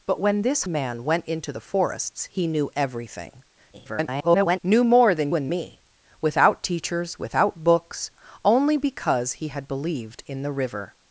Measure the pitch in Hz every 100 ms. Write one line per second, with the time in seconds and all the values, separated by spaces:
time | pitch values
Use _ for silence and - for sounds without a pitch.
0 | - - 202 208 220 285 190 160 131 120
1 | 127 170 - 160 151 113 - 196 160 -
2 | - - - - 165 156 143 139 143 120
3 | 117 - 85 123 _ _ _ - - 110
4 | 156 135 170 180 180 180 180 226 240 240
5 | 233 156 143 156 135 175 - - _ _
6 | _ _ 156 147 160 - - 170 - 170
7 | 175 - - 131 202 165 156 170 _ -
8 | - _ - - 196 240 285 302 277 -
9 | 165 127 123 - 156 139 135 139 160 147
10 | 110 113 - 135 143 139 127 107 98 _
11 | _